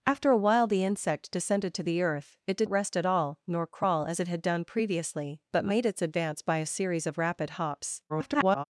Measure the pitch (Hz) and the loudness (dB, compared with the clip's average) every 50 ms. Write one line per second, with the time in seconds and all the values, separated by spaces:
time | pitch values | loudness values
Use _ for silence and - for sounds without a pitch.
0 | _ 269 277 - - 277 254 214 196 208 220 240 240 208 208 185 185 190 202 - | _ 0 0 2 4 4 4 6 6 4 4 4 4 2 2 0 2 0 0 -2
1 | - 175 151 - - - - 180 - - 208 202 196 180 - - 160 170 165 170 | -2 -2 -2 -4 -6 -6 -4 -4 0 0 0 0 0 -4 -6 -4 -4 -2 0 0
2 | 180 170 151 143 143 - _ _ _ - 190 - 220 208 196 196 202 - - 180 | 0 0 0 -2 -6 -12 _ _ _ -6 0 0 0 0 2 0 0 0 -2 0
3 | 170 185 185 180 156 143 151 _ _ - 170 170 165 - - - - 190 175 156 | 0 2 2 2 0 0 -4 _ _ -4 -2 -2 -2 -4 -4 -2 0 2 2 2
4 | 147 - 170 - 180 175 175 170 - 180 170 170 170 - - 226 220 202 180 165 | 0 -2 -2 -4 -2 -2 -4 -2 0 0 0 0 -2 -2 -2 -2 0 0 0 -2
5 | 160 - - 156 147 143 151 - _ _ - 170 - 202 202 233 240 220 185 - | -4 -4 -6 -6 -6 -6 -8 -12 _ _ -2 0 0 2 0 2 0 0 -2 0
6 | 180 156 - 175 165 156 151 - - - 165 160 156 - - - 190 185 175 165 | -4 -2 -2 -2 -2 -2 -4 -4 -2 0 0 0 -2 -4 -4 -2 -2 0 0 0
7 | 156 165 147 170 165 170 175 - 156 147 - - 170 151 143 _ - - - - | -2 -2 -2 0 -2 -2 -2 -2 -6 -6 -4 -4 -4 -4 -4 _ -8 -10 -10 -10
8 | _ _ 151 156 156 - 285 294 226 190 196 - 285 _ _ | _ _ -4 -4 -2 0 2 4 6 6 4 2 0 _ _